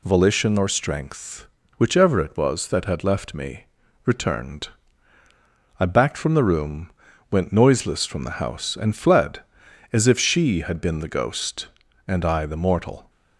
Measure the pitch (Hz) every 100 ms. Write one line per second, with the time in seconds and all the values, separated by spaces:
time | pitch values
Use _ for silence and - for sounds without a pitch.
0 | 101 92 92 - 110 104 98 - - 71
1 | 69 - - - - _ _ _ 117 180
2 | 185 113 71 - 71 82 - 95 98 85
3 | 98 98 - 76 69 - _ _ _ _
4 | - 120 - 62 65 73 - _ _ _
5 | _ _ _ _ _ _ _ _ 92 104
6 | 143 - 156 156 110 82 76 76 87 _
7 | _ _ _ 98 85 104 127 127 104 -
8 | - 76 62 - 64 - - - 107 -
9 | 165 175 - - _ _ - - _ 113
10 | 117 120 - 175 156 87 - 82 90 80
11 | 78 69 58 - - - - _ _ _
12 | - 92 82 80 76 78 92 87 - -
13 | - _ _